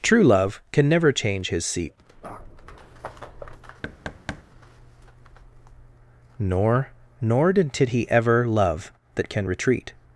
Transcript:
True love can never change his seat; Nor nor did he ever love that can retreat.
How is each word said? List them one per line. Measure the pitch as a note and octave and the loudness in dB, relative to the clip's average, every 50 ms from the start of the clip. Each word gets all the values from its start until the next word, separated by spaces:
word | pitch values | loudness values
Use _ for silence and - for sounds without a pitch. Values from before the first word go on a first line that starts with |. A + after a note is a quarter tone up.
True | - - A3 A#3+ G3+ | 2 4 4 6 6
love | C3 G#2 F#2+ F#2+ G2+ - - _ _ | 6 6 4 2 0 -4 -10 _ _
can | - D3+ C#3+ C#3+ | 0 0 2 2
never | D#3+ E3+ E3 D3 | 2 2 2 2
change | C3 - - G#2+ G2 F#2+ F2+ - | 0 0 -4 -4 -4 -4 -6 -6
his | G2+ E2+ - | -6 -6 -6
seat; | - - - F2 - _ _ _ _ _ - - - - - - - - - - - - - - - - - - - - - - - - - - - - - - - - - - - - - - - - - - - - - - _ - - - - - - - - - - - - - - - - - - - - - - - - - - - - - _ - _ _ _ _ _ - - | -6 -6 -6 -6 -8 _ _ _ _ _ -20 -20 -20 -20 -18 -20 -20 -20 -20 -20 -20 -20 -20 -20 -20 -20 -18 -18 -18 -18 -18 -20 -20 -18 -20 -18 -18 -20 -20 -20 -20 -18 -16 -16 -16 -16 -16 -16 -16 -16 -12 -14 -14 -14 -14 -16 _ -20 -20 -20 -20 -20 -20 -20 -20 -20 -20 -20 -20 -20 -20 -20 -20 -20 -20 -20 -20 -20 -20 -20 -20 -20 -20 -20 -20 -20 _ -20 _ _ _ _ _ -8 -6
Nor | G#2 F#2 F#2 F#2 G2+ A2 A#2+ C3 C3+ - - - - _ _ - | -2 -2 0 2 2 2 2 0 0 -4 -12 -20 -20 _ _ -6
nor | A#2 A2 A#2 B2+ D#3 F#3 G3 | -2 0 2 2 2 2 2
did | G#3 F3 C#3 - - C#3 A#2 | 2 0 0 0 0 0 0
he | A#2+ A#2+ - - | 0 -4 -2 2
ever | - A#2+ A2+ A#2 A#2 A#2+ A#2+ | 2 2 4 4 2 2 2
love | A#2 A2 G#2+ G2 F2 D#2+ D#2+ - - _ _ _ _ _ | 2 2 2 2 2 0 -4 -8 -16 _ _ _ _ _
that | - - - | -6 -6 -4
can | - A2 G2 | -4 -4 -4
retreat. | F#2 F#2 - - C3+ A#2+ - - - - - _ _ _ | -4 -6 -2 0 0 0 0 -4 -12 -20 -20 _ _ _